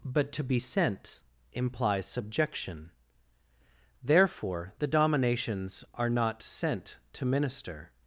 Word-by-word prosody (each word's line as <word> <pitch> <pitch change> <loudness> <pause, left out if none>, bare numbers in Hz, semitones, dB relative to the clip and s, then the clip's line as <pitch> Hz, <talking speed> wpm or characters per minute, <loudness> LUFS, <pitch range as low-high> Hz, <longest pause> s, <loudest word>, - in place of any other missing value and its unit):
But 140 +2 0
to 150 - -1
be 130 -1 +1
sent 120 -5 0 0.3
implies 115 -6 0
subjection. 100 - -3 1.1
Therefore 115 - +3
the 150 - 0
dominations 120 -10 +1
are 120 0 0
not 115 -2 0
sent - - -3
to - - -4
minister. 130 - -2
120 Hz, 105 wpm, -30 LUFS, 100-140 Hz, 1.1 s, Therefore